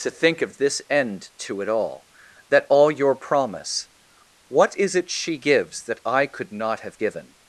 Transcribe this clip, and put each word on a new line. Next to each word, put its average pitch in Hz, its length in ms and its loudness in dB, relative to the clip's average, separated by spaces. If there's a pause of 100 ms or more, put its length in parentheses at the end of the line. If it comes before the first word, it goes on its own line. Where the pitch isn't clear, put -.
"To 131 80 -6
think 165 320 0
of 107 160 -4
this 139 320 -2
end 120 480 -2
to 101 240 -8
it 98 80 -4
all! 98 380 -4 (420)
That 139 200 4
all 147 200 6
your 135 260 2
promise... 123 760 -4 (580)
What 160 280 2
is 196 200 -2
it 180 160 -2
she - 260 -6
gives 120 460 0
that - 220 -8
I 131 200 2
could - 280 -12
not 110 260 -4
have 104 220 -12
given? 101 380 -6 (140)